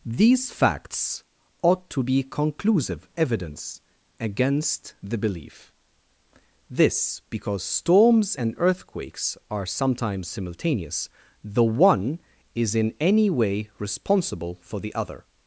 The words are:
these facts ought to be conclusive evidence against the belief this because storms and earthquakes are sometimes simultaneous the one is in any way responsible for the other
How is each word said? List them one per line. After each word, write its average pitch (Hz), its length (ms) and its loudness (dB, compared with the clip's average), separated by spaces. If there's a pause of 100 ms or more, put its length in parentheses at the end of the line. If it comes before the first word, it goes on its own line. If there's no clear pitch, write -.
these 220 460 4
facts - 720 -2 (380)
ought 180 300 2
to 135 120 -2
be 131 200 2
conclusive 151 920 -2
evidence 92 680 -4 (380)
against 127 840 -2
the 104 140 -4
belief 98 540 -6 (1000)
this - 580 0
because 101 340 -6
storms 214 720 4
and 117 240 -2
earthquakes - 800 -4 (120)
are 101 160 -4
sometimes 113 640 -2
simultaneous 90 800 -4 (340)
the 107 220 2
one 123 560 4 (340)
is 113 220 -2
in 110 240 2
any 208 300 4
way 107 480 0
responsible 95 840 -2
for - 180 -8
the 104 160 -6
other 90 300 -6 (220)